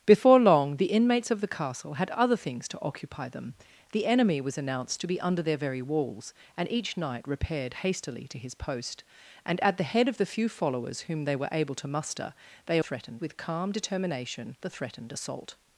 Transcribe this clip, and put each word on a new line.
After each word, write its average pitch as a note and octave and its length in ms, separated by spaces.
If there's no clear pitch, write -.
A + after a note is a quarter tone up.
Before B3+ 320
long D3 380
the F#3 140
inmates A#3+ 380
of G#3+ 120
the G#3 60
castle D3 460
had C#3 160
other A#3+ 260
things C#3 340
to - 120
occupy - 480
them. B2+ 240
The G#3+ 160
enemy A3+ 340
was C3 160
announced C3 440
to F3+ 60
be F3+ 140
under F3+ 220
their D3+ 180
very C3 220
walls; C3 500
and F3 140
each A#3 260
knight C#3 300
repaired C#3 580
hastily C#3 440
to B2+ 100
his B2 160
post, - 480
and F3 140
at G3 180
the F#3+ 60
head A3+ 240
of B3+ 100
the G3 80
few A3 240
followers B2+ 520
whom D#3 240
they C#3+ 100
were C3+ 160
able D3+ 240
to - 120
muster - 460
they E3 140
threatened A#2 420
with D3+ 180
calm F3 340
determination E3+ 880
the F#3 80
threatened A#2 420
assault. - 460